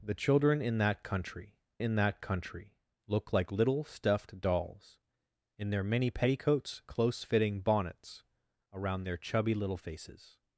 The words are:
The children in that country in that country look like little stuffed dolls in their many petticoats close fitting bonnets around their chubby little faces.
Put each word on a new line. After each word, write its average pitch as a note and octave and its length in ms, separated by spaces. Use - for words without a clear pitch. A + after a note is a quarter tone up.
The G#2 120
children D3 480
in A2+ 160
that G#2 240
country - 560
in A2+ 160
that G2+ 240
country - 560
look G#2 280
like F#2 180
little C3 320
stuffed - 560
dolls F2+ 600
in G#2 120
their G2+ 140
many A#2+ 260
petticoats C3+ 800
close A#2 340
fitting G#2+ 380
bonnets G2 640
around F#2+ 320
their F2+ 120
chubby A2 380
little G2 220
faces. - 640